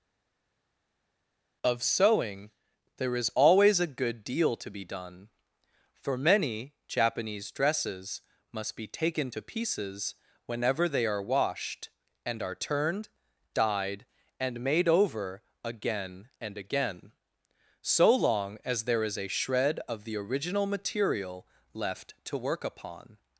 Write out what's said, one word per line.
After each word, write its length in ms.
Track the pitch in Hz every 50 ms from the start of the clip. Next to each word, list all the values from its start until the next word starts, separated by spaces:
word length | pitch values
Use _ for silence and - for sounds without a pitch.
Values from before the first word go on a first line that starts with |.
| _ _ _ _ _ _ _ _ _ _ _ _ _ _ _ _ _ _ _ _ _ _ _ _ _ _ _ _ _ _ _ _
Of 200 | - 127 123 120
sewing 680 | - - - - 190 214 226 175 123 104 98 98 101 104 _ _ _ _ _ _ _ _ _
there 180 | _ 131 127 123
is 160 | 123 117 - _
always 460 | 127 139 156 185 190 202 208 202 -
a 80 | 175
good 360 | 160 131 - 131 120 117 113 104
deal 320 | - 123 156 165 143 117
to 140 | - - 107
be 140 | 98 101 95
done, 460 | 85 98 92 90 90 90 90 98 113 _ _ _ _ _ _ _ _ _ _ _ _
for 240 | _ _ - 143 131
many 580 | 127 135 156 196 214 170 127 110 107 123 147 _ _ _
Japanese 640 | - - 123 113 117 - 120 110 110 107 101 98 -
dresses 720 | _ - 135 147 156 - - 107 95 92 95 - - - _ _ _ _ _ _
must 240 | - 110 110 - -
be 100 | - 113
taken 460 | 104 - - 160 170 160 156 139 127
to 120 | - 110
pieces 720 | 104 - - 220 233 - - - 101 98 98 101 - - - _ _ _ _ _ _
whenever 440 | - 120 120 120 123 135 143 175 165
they 160 | 139 131 117
are 160 | 110 104 101
washed, 680 | 98 107 127 139 123 98 - - - - - _ - - _ _ _ _ _ _ _
and 160 | 123 117 110
are 140 | 104 92 92
turned, 520 | _ - - 147 143 147 160 180 208 214 - _ _ _ _ _ _ _ _ _
dyed, 520 | 127 113 110 104 101 95 98 101 98 - _ _ _ _ _ _
and 220 | _ 131 131 120 120
made 300 | 123 135 151 170 175 165
over 540 | 165 185 208 165 113 110 101 92 92 98 _ _ _ _ -
again 640 | 117 117 107 - 120 110 104 95 92 92 92 107 - _ _
and 160 | 117 107 101
again, 560 | 104 98 _ 135 139 135 107 92 90 - 110 _ _ _ _ _ _ _ _ _ _ _ _ _ _
so 320 | - - - - 170 208 254
long 440 | 247 175 127 113 104 98 98 104 110 -
as 180 | 131 123 110 110
there 200 | 123 120 113 110
is 140 | 107 101
a 100 | 104 98
shred 520 | 98 - - - - 127 127 131 147 160 - -
of 160 | - 120 107 104
the 140 | 113 107
original 480 | 104 101 101 127 143 143 175 190 202 202
material 840 | 196 202 196 _ - - 208 202 175 131 104 95 92 92 92 - _ _ _ _ _ _
left 420 | 110 107 95 92 - - - - _ _
to 120 | - -
work 280 | 131 117 135 160 - -
upon. 520 | 120 _ - - 90 85 87 87 - 107 _ _ _ _